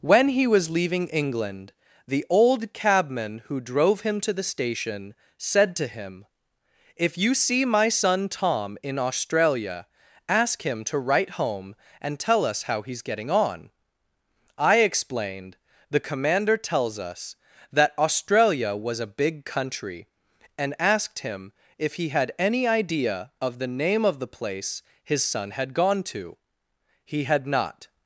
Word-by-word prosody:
When 265 +4 +7
he 265 -1 +2
was 195 -8 +4
leaving 175 +1 0
England 115 -10 -4 0.3
the 135 +3 -2
old 230 +3 +4
cabman 130 - +1
who 135 -2 -5
drove 145 - +2
him 210 -1 -2
to 215 +1 -1
the 195 0 -5
station 110 - -4 0.2
said 200 -3 +3
to 155 -4 -1
him, 100 -4 -13 0.7
'If 170 0 -1
you 225 +8 +3
see 255 0 +5
my 220 -4 +4
son 195 -3 +2
Tom 130 - -2
in 140 -1 -6
Australia, 130 - 0 0.4
ask 235 +3 +2
him 110 -3 -4
to 145 - -2
write 140 +7 0
home 95 0 -5 0.3
and 145 0 -6
tell 225 +4 +3
us 105 - -2
how 105 - -3
he's 125 0 -9
getting 110 +4 -7
on.' 210 +5 0 0.9
'I - - +6
explained,' 100 - 0 0.3
the 150 - +2
Commander 175 +10 +1
tells 130 - -2
us, 90 -3 -9 0.4
'that 150 +1 +4
Australia 155 - +4
was 115 +3 -5
a 110 -4 -8
big 150 +1 -2
country, 130 -10 -6 0.5
and 140 0 -3
asked 210 +4 +2
him 95 +1 -9 0.2
if 150 -1 -3
he 165 +1 -4
had - - 0
any 235 +7 +2
idea 170 - -1
of 130 -1 -4
the 130 - -3
name 165 - 0
of 195 -9 +2
the 130 - -9
place 95 0 -5 0.2
his 150 -4 +2
son 100 0 -1
had 130 +1 -6
gone 195 +3 +2
to. - - -9 0.7
He 150 -1 -4
had 145 -2 +1
not.' 140 -1 -3
150 Hz, 150 wpm, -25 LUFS, 120-195 Hz, 0.9 s, When